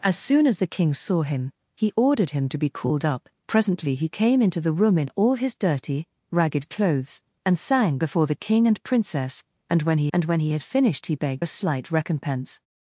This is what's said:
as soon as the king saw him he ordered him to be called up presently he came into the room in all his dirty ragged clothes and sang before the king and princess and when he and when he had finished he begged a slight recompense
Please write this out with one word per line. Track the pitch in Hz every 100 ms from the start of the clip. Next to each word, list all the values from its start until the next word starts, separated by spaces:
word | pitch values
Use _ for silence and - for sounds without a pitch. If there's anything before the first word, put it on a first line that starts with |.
as | 196 180
soon | - 285 302
as | 208
the | 180
king | - 160
saw | 139 - 175
him | 143 139 131 _ _
he | _ 214
ordered | - 262 285 180
him | 143 135
to | 143
be | 147
called | - - 147
up | 151 127 _ _ -
presently | 220 214 175 147
he | 131 156
came | - 220 262
into | 208 170
the | 160
room | 156 214 175
in | 139
all | - 220
his | 262 262
dirty | - 190 143 - 139 165 _ _
ragged | 170 160 147 -
clothes | - 196 139 135 - _ _
and | - 180
sang | - 262 202 135
before | 156 170 151
the |
king | 147 - 220 233
and | 214
princess | - 247 202 147 131 - - _ _
and | 170
when | 156 156
he | 147
and | 180
when | 156 165
he | 151
had | 151
finished | - 269 262 147 -
he |
begged | 151 143 135
a | 165
slight | - 185 131 -
recompense | 160 - 151 147 131 131 - _ _